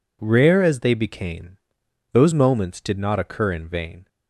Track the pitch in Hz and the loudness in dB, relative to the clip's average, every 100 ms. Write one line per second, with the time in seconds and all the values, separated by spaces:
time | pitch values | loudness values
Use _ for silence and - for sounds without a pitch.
0 | _ _ 107 117 147 190 180 131 123 113 | _ _ 0 4 4 4 2 0 -2 -2
1 | 110 - 92 85 87 98 _ _ _ _ | -4 -6 -10 -10 -16 _ _ _ _ _
2 | _ 117 160 160 131 123 90 - - 98 | _ 2 4 4 2 2 -4 -8 -8 -6
3 | 101 104 90 - 104 85 80 87 82 90 | -4 -4 -6 -4 -4 -4 -8 -10 -10 -16
4 | 90 _ | _ _